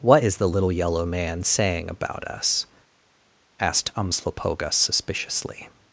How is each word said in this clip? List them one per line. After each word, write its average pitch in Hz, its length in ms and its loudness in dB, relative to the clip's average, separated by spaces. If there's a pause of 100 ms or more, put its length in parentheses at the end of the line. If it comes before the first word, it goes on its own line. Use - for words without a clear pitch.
"What 131 220 8
is 110 160 2
the 98 120 2
little 92 240 2
yellow 85 320 0
man 85 380 -4
saying 85 480 0
about - 360 -8
us?" - 400 -2 (920)
asked - 360 -2
Umslopogaas 82 760 -4
suspiciously. - 960 -4 (260)